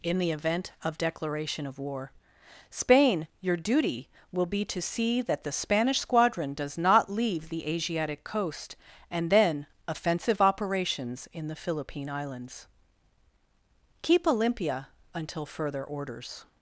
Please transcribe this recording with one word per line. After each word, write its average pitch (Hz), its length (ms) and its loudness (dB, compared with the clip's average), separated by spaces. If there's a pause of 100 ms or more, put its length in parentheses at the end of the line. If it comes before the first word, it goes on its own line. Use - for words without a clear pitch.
In 175 140 0
the 175 140 2
event 160 400 -2 (120)
of 160 160 -4
declaration 156 680 -4
of 135 120 -8
war, 139 340 -6 (580)
Spain, 247 580 6 (140)
your 180 160 2
duty 180 500 0 (240)
will 180 140 2
be 202 180 -2
to 190 160 -6
see 233 420 0
that 165 220 -2
the 147 80 -4
Spanish 233 480 0
Squadron 233 560 2
does 143 240 -6
not 190 320 6
leave 202 400 -2
the 165 160 -4
Asiatic 156 580 -2
coast, - 520 -4 (340)
and 170 200 -2
then 170 360 6 (220)
offensive 170 520 0
operations 190 920 0
in 156 160 -6
the 156 80 -6
Philippine 147 540 -4
Islands. 139 580 -8 (1300)
Keep 349 260 4
Olympia 214 600 0 (240)
until 156 320 -6
further 143 380 -4
orders. 135 600 -10 (160)